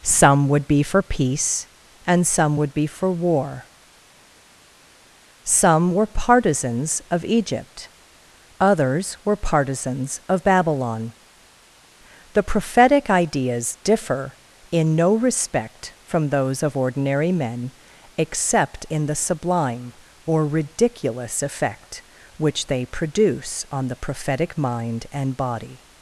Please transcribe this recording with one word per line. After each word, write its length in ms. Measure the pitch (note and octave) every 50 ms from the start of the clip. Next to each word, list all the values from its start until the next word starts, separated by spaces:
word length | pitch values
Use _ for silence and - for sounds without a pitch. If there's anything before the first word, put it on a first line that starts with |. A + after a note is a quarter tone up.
| -
Some 440 | - - - E3+ C#3+ C#3 C#3+ C#3+
would 200 | C#3 C#3+ D3 C#3
be 140 | - D3+ C#3+
for 220 | D3 - - G3 F#3+
peace 640 | - - - C#3 B2+ C3 D3+ - - - - - - - - - - - - -
and 180 | F3 F3+ F3 F3+
some 320 | - - - D#3+ D3 D3
would 180 | D3 D3+ C#3 -
be 140 | D3+ D3+
for 240 | D3+ - - F#3+ F#3+
war: 580 | F3+ E3+ E3+ F3 E3 C#3+ C3 C#3+ C3+ B2+ - - - _ - - - _ _ _ _ - - - - - - _ - - - _ _ _ - - - _ - - _ _ - - - _
some 520 | _ - - - G#3 F3+ D#3+ D#3 F3 F3+ E3+
were 100 | G3 A3
partisans 960 | - - - - - A#3+ B3 A#3+ F#3+ C#3+ - - B2 A#2 A#2+ C#3+ D#3+ - - - -
of 140 | F3 F3 E3
Egypt, 640 | - A3 A#3 G#3+ - F3 D#3 C#3 - - - - - - - - _ - - - - - - - - - -
others 560 | F#3+ G3 G3+ D#3+ C#3 B2+ C3 E3 G3 - - - -
were 240 | G#3 G#3 - - -
partisans 720 | - D3+ C#3 C3 C3+ - - C3 B2+ C#3 C3 C#3 - - _ -
of 160 | F#3+ F3+ -
Babylon. 720 | G3+ F#3+ F#3 E3+ E3 D3+ C3+ B2+ A#2 A2+ A2+ A2+ A#2 - - - - _ _ - - _ _ _ _ _ - _ _ _ _ - - - - - - -
The 80 | G#3+
prophetic 680 | G3+ - - G#3+ - - - A#3+ B3 C4 C#4+ C#4+ - -
ideas 680 | G3 F3+ F3 D#3 - C#3+ B2+ B2 A#2+ A#2+ A#2+ - - -
differ 540 | - G3 A3 A3 - - C3+ C3+ C3+ C3 - - - - - - - -
in 240 | - E3 D#3+ D#3+ D#3
no 200 | D#3+ E3+ F#3 G#3+
respect 800 | A3+ A#3+ B3+ A#3 - - - - C3+ A2 A2+ - - - - - - -
from 240 | - - E3 D3+ C#3+
those 340 | C#3+ C#3 C3+ C3 C3+ -
of 140 | D#3+ D3 -
ordinary 560 | C#3 C3 B2+ B2 C#3 C#3 C#3 C#3 C#3 D#3 F3
men 400 | F#3 E3+ C#3 A2+ A#2+ A#2+ A#2+ C3 - - - - - - - - - -
except 680 | D#3+ - - - - - - G#3+ D3+ - - - - -
in 160 | D#3+ D3+ D3+
the 80 | C#3+ D3+
sublime 800 | - - - F3 D#3 - F3 F3+ F3 D3+ B2+ A#2 B2 B2 B2 - - - - - - -
or 200 | - D#3+ D#3 D#3
ridiculous 920 | D3 D3 D#3+ D#3 D3 - - A#2+ A#2+ - - - C3 A2+ B2 B2 A2 - -
effect 640 | C#3+ C#3+ - - - A#2 G2+ - - - - - - - - - - - -
which 300 | - D#3 D3+ - - -
they 180 | - C#3+ B2+ B2+
produce 800 | - - - E3+ D#3 - G3+ A3 F#3 C3 C3 - - - - - -
on 180 | - C3+ C3 B2
the 80 | B2
prophetic 600 | - - - C3+ - - - C3+ C3 B2+ B2+ - -
mind 480 | C#3+ B2 A#2+ A#2 A#2 A#2 A#2 A2+ - -
and 280 | - C#3+ C#3 C3+ B2+ B2+
body. 460 | C3+ B2+ A#2 A2+ - C3 C3 - - - - -